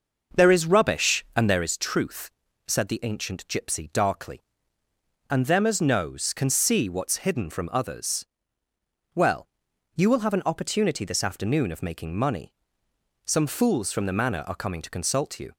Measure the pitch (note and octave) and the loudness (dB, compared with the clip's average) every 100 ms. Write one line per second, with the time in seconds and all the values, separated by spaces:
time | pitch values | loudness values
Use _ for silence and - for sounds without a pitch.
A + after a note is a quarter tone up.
0 | _ _ _ - F3+ F3+ D#3+ G3+ G#3+ D#2 | _ _ _ 6 8 6 6 4 4 2
1 | - - - - A2 F#2 E2+ - - F3 | 2 0 -2 2 4 4 0 -4 -2 -2
2 | G2+ - - _ _ _ - - G#2+ A2+ | -2 -6 -16 _ _ _ -4 -2 -2 -4
3 | A#2 G#2 - F#2 - - - - D#2 A2+ | -4 -6 -6 -8 -6 -8 -6 -8 -4 0
4 | G2+ F#2 - C2 _ _ _ _ _ _ | 0 0 -10 -14 _ _ _ _ _ _
5 | _ _ _ C3+ B2+ F3+ G#3+ G#3 D3+ A2+ | _ _ _ 0 4 4 2 2 2 2
6 | D2+ C2+ - - C3+ - - A3+ G2+ F2 | 0 -4 -6 -2 0 0 2 2 0 -4
7 | E2 - F#3+ D#3 E2 - E2+ B2+ B2+ B1+ | -4 -2 -2 -2 -4 -4 -2 -2 -4 -8
8 | - - - _ _ _ _ _ _ _ | -6 -6 -8 _ _ _ _ _ _ _
9 | _ E3+ D#3 D2 - _ _ _ _ - | _ 0 2 0 -8 _ _ _ _ 0
10 | G3 B3+ G#3+ F#3+ D#3 D#3+ - - G#3 - | 2 4 2 0 -2 -4 -4 0 0 -2
11 | F#2 F2+ G2+ - G2 D#3 G#2+ D#2 F2+ E2 | -4 -2 -2 -4 -2 0 0 -4 -6 -6
12 | D#2+ F2+ C#3 G2 - _ _ _ _ _ | -6 -2 -2 -2 -10 _ _ _ _ _
13 | _ _ - D#3+ D3 - A#3+ D#3 F#2+ - | _ _ -2 0 0 2 2 2 0 -2
14 | G2 F#2+ B2 F2 D#2+ F2+ G2 E2+ - F#2 | 0 0 0 -2 -6 -6 -6 -6 -8 -6
15 | - C3+ D3+ - - | -2 -2 -4 -10 -12